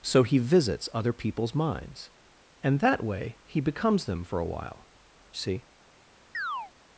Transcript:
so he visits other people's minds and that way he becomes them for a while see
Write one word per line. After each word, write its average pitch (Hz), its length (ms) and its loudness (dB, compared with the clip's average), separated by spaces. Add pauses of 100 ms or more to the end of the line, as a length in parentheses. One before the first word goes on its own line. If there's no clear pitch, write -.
so - 220 6
he 139 140 4
visits 127 560 2
other 113 200 0
people's 113 400 -2
minds - 580 -4 (520)
and 139 180 4
that 262 220 2
way 107 420 -4
he - 160 -2
becomes 180 440 0
them 87 200 -4
for 87 140 -4
a 85 60 0
while 80 440 -8 (420)
see - 340 -6 (1300)